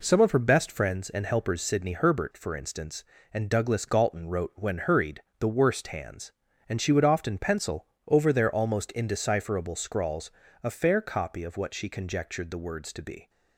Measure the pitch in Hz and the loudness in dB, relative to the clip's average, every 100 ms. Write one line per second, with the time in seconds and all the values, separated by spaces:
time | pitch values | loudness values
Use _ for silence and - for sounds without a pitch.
0 | - 185 226 135 117 147 - - 101 92 | 4 6 6 4 4 4 2 -2 0 0
1 | - 101 98 117 - 87 - 104 90 87 | -4 -6 0 0 0 -2 -2 -2 -2 2
2 | 165 143 76 - 95 76 64 - 80 - | 2 2 -2 -6 -8 -6 -8 -8 -8 -12
3 | _ - _ 110 101 117 117 107 - 110 | _ -20 _ -6 2 2 2 0 2 2
4 | 117 85 82 87 87 - 104 87 - 165 | 2 0 -4 -2 -4 -4 -4 -2 2 2
5 | 78 73 _ _ 110 113 135 - - 78 | 2 -8 _ _ -2 4 2 2 -8 -12
6 | 62 - - _ _ _ _ 117 - 143 | -12 -16 -18 _ _ _ _ -2 4 6
7 | 143 156 - 98 - 104 - 76 _ _ | 6 2 -2 -4 -2 -2 -2 -6 _ _
8 | - 147 156 127 113 107 113 107 - - | 2 4 4 4 2 2 0 0 -2 -6
9 | 113 101 - 104 - 98 85 82 - 107 | -4 -2 0 0 0 -4 -4 -8 -4 -2
10 | 82 78 - _ _ _ 120 - 165 208 | -2 -4 -10 _ _ _ -8 0 2 2
11 | - 107 87 - 85 101 95 - 104 - | 0 -4 -4 -6 -8 -6 -6 -6 -8 -6
12 | 92 92 82 - 85 87 85 82 76 - | -6 -6 -6 -8 -8 -8 -8 -8 -10 -12
13 | 76 - _ _ _ | -12 -14 _ _ _